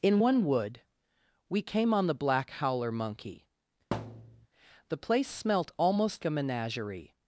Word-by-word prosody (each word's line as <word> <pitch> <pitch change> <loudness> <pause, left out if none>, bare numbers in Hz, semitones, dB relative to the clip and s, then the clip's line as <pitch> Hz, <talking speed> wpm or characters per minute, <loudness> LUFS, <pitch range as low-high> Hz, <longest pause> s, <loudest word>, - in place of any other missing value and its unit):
In 200 +1 +6
one 240 -1 +5
wood 120 -4 0 0.7
we 200 +3 +1
came 220 +3 +2
on 200 -3 +4
the 160 - +2
black 135 -1 +1
howler 125 -5 -1
monkey. 110 -2 -7 1.4
The 160 - -3
place 255 +3 +1
smelt 200 -7 0
almost 195 +3 +2
a 165 - +1
menagerie. 115 - -4
150 Hz, 130 wpm, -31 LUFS, -, 1.4 s, In